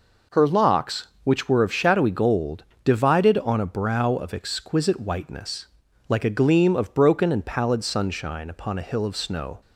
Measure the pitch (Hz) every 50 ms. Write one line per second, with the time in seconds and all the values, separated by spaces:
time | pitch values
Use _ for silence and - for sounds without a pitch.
0 | _ _ _ _ _ _ - 156 151 143 170 208 220 147 98 85 - - - -
1 | - _ _ _ - 135 135 - - - 131 120 113 98 - - - 175 190 202
2 | 147 110 90 - 107 120 113 90 80 73 80 - - _ _ _ _ 135 123 110
3 | 131 135 156 180 190 220 214 - - 113 117 110 104 90 - 104 98 110 113 120
4 | 120 120 123 - - - - 90 - - - - - - - 160 156 196 - -
5 | 104 98 85 90 - - 67 71 - - - - - _ _ _ _ _ _ _
6 | _ - 113 113 - 113 104 - 131 143 160 170 175 180 185 127 104 - _ 139
7 | 143 147 160 - 185 175 147 107 - - - 127 120 120 123 113 104 - - 107
8 | 98 95 90 - - 78 80 80 80 80 85 - - 110 98 92 82 - - 113
9 | 104 104 95 - - - 95 82 69 67 67 - _ _ _